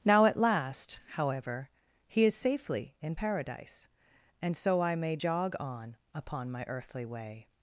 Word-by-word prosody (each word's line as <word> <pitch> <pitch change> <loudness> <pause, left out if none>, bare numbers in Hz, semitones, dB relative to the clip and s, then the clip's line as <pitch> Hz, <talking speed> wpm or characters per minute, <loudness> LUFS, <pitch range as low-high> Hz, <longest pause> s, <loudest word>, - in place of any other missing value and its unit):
Now 210 0 +9
at 220 - +5
last, 195 - +3 0.2
however, 135 -3 -3 0.4
he 225 +1 +4
is 215 -1 +7
safely 255 - +1
in 160 +1 -5
paradise, 215 +4 -4 0.5
and 175 -1 -1
so 185 +2 +3
I 170 -1 +1
may 160 -1 -2
jog 175 +4 -1
on 115 -4 -9 0.2
upon 130 -4 -7
my 125 0 -6
earthly 125 -1 -8
way." 110 -1 -11
155 Hz, 150 wpm, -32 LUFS, 125-200 Hz, 0.5 s, Now